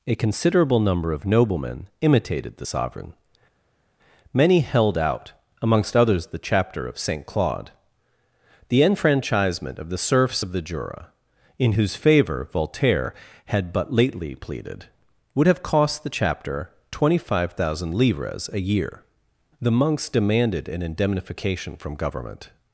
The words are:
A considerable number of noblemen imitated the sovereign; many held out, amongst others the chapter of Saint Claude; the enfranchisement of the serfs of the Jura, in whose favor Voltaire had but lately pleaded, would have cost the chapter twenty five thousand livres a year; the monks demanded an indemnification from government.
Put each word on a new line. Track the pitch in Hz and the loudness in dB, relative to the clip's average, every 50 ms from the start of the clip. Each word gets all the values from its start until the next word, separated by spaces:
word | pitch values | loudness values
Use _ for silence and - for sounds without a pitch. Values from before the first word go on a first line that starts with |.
| _ | _
A | - 117 | -4 -2
considerable | - - 110 104 - - 175 170 180 165 135 127 113 | 0 0 -2 -2 0 0 2 4 4 4 4 4 4
number | 107 98 90 87 80 82 | 4 2 2 0 0 -2
of | 78 71 - | -4 -4 -2
noblemen | 92 104 117 123 107 92 78 65 62 62 62 92 - _ _ | 2 4 4 4 4 0 -4 -4 -8 -10 -10 -14 -18 _ _
imitated | 156 156 143 113 - - 87 69 60 58 - | 2 4 4 4 2 0 -6 -6 -6 -10 -12
the | - | -12
sovereign; | - - - 65 60 62 - 50 50 - - _ _ _ _ _ _ _ _ _ _ _ _ _ _ _ _ _ _ _ _ _ _ _ - | -12 -6 -4 -4 -4 -4 -6 -12 -16 -16 -18 _ _ _ _ _ _ _ _ _ _ _ _ _ _ _ _ _ _ _ _ _ _ _ 2
many | 123 147 175 185 175 | 2 4 6 6 4
held | 135 - - 123 110 107 87 82 | 4 2 2 2 4 4 2 2
out, | 78 78 64 - - - - _ _ _ _ _ | 0 0 -2 -4 -8 -18 -20 _ _ _ _ _
amongst | - 113 113 107 104 - - | 0 2 2 2 2 2 2
others | 120 120 113 101 87 82 | 4 4 4 2 0 -2
the | - - 82 | -6 -12 -12
chapter | - - 110 95 92 - - 76 64 62 | -4 0 0 0 0 -2 -6 -10 -10 -8
of | 60 - | -10 -8
Saint | - - 82 76 69 | -6 -6 -6 -6 -8
Claude; | - - 107 92 73 58 50 53 - _ _ _ _ _ _ _ _ _ _ _ _ _ _ _ _ _ _ - _ | -6 -2 -2 0 0 -2 -6 -10 -16 _ _ _ _ _ _ _ _ _ _ _ _ _ _ _ _ _ _ -6 _
the | 120 127 | 4 4
enfranchisement | 147 190 208 - - 156 143 135 - - 120 101 98 95 85 - - 67 62 - | 4 4 2 2 2 2 2 2 0 0 0 2 2 0 -2 -4 -8 -10 -10 -10
of | 78 82 | -8 -8
the | 90 90 | -6 -6
serfs | - - 139 127 131 123 - - | -2 2 4 4 4 2 0 -6
of | 107 92 90 | -6 -4 -4
the | 92 | -6
Jura, | 80 80 87 73 58 50 - - 82 - _ _ _ _ _ _ _ _ _ | -6 -4 -8 -6 -6 -8 -10 -14 -18 -20 _ _ _ _ _ _ _ _ _
in | - 131 113 | 0 0 2
whose | 101 110 107 92 - | 4 2 2 0 -2
favor | - - 156 156 147 110 78 73 64 67 - - | 2 4 6 6 6 4 2 -2 -6 -6 -4 -2
Voltaire | 87 78 - - - 139 127 98 71 64 62 - - - - - - _ | -2 -2 -2 -2 0 2 2 2 2 -2 -4 -8 -14 -20 -20 -20 -20 _
had | - - 101 92 87 87 | -2 -2 -2 -2 0 -2
but | 101 78 80 | -2 -2 0
lately | - - 123 135 - 90 82 73 65 | 2 2 2 2 0 -6 -8 -8 -10
pleaded, | - - - 73 57 - - 50 50 - - _ _ _ _ _ _ _ _ _ | -12 -10 -10 -10 -10 -10 -12 -14 -14 -16 -20 _ _ _ _ _ _ _ _ _
would | 131 151 | 2 4
have | 180 175 - - | 4 4 2 0
cost | - - 151 151 147 - - - | 0 2 2 2 2 -2 -8 -10
the | 147 | -8
chapter | - - 107 82 73 - - 71 69 71 73 - _ _ _ _ | -4 -2 0 0 -2 -2 -6 -6 -6 -6 -8 -10 _ _ _ _
twenty | - - 147 151 170 | -4 0 0 2 2
five | 170 - - 107 90 90 87 - | 0 0 -2 -2 -2 -2 -2 -2
thousand | - 90 78 78 82 90 82 82 | -2 -2 -2 -2 -4 -4 -4 0
livres | 104 131 123 92 71 62 50 50 - - - - | 2 2 2 2 -2 -6 -8 -8 -10 -10 -8 -6
a | 101 | -6
year; | 92 95 104 101 82 - - - _ _ _ _ _ _ _ _ _ _ _ _ | -2 0 0 0 0 -4 -8 -14 _ _ _ _ _ _ _ _ _ _ _ _
the | 117 120 | 0 2
monks | 113 120 139 160 156 147 - - | 2 4 2 2 0 -2 -4 -2
demanded | - 120 104 101 107 117 120 113 92 76 67 - | 0 0 2 2 2 2 2 2 0 -4 -6 -6
an | - 87 87 | -6 -6 -6
indemnification | 82 78 80 101 98 101 90 - - 87 - - 98 92 - - - 69 | -6 -2 0 0 0 0 -2 -4 -8 -12 -4 -4 -4 -4 -4 -6 -12 -12
from | - - 76 73 | -10 -10 -10 -6
government. | 71 80 71 71 67 60 53 50 - - - _ _ _ _ | -4 -4 -4 -4 -6 -10 -10 -12 -16 -18 -20 _ _ _ _